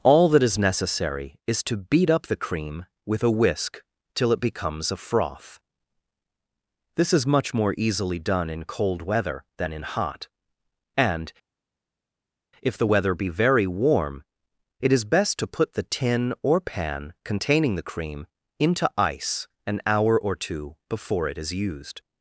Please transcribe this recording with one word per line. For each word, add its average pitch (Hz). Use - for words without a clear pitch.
All 156
that 151
is 113
necessary 87
is 117
to -
beat 151
up 160
the -
cream 78
with 107
a 120
whisk -
till 120
it 107
becomes 80
a 95
froth. -
This 175
is 131
much 143
more 107
easily 98
done 85
in 80
cold 92
weather 87
than 85
in 78
hot, -
and, 85
if 117
the 113
weather 98
be 92
very 110
warm, 90
it 131
is 123
best 170
to 120
put -
the 98
tin 123
or 160
pan 76
containing 139
the 82
cream 76
into 165
ice -
an 104
hour 107
or 98
two 73
before 92
it 71
is 78
used. 90